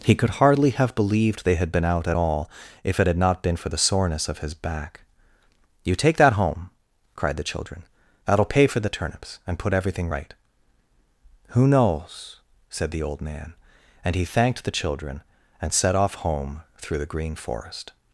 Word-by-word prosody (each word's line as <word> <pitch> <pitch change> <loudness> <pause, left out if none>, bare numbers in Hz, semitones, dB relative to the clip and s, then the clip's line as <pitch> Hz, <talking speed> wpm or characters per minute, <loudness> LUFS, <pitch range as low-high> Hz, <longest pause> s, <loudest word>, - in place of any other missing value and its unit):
He 110 - +6
could 120 - +1
hardly 140 +1 +6
have 130 0 0
believed 110 0 +1
they 90 0 +4
had 85 -1 -2
been 85 -1 +1
out 85 0 0
at 85 0 +1
all 80 -3 -1 0.4
if 95 +1 0
it 100 - +4
had 85 0 +2
not 90 0 +2
been 85 -2 0
for - - -7
the - - -6
soreness 90 -6 +2
of 75 - -6
his 75 +1 -8
back. 80 -2 -8 0.8
"You 90 +1 0
take 155 - +4
that 140 -6 +8
home," 95 -3 -2 0.5
cried - - -2
the - - -5
children. - - -9 0.4
"That'll 100 +1 +4
pay 140 +4 +5
for 130 - -2
the 105 -3 -3
turnips, - - -8
and 90 - -5
put 105 - -3
everything 95 -2 -1
right." 80 - -7 1.2
"Who 125 +2 +4
knows?" 120 - +1 0.3
said - - -4
the 80 -2 -5
old 75 -2 -7
man; 75 +1 -10 0.5
and 90 +1 -1
he 90 -1 0
thanked 120 +6 +1
the - - -2
children, 75 -1 -5 0.4
and - - -5
set 95 0 +4
off 100 0 +2
home 75 -1 -5
through - - -6
the 75 +1 -7
green 80 0 -5
forest. - - -10
90 Hz, 190 wpm, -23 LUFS, 80-110 Hz, 1.2 s, that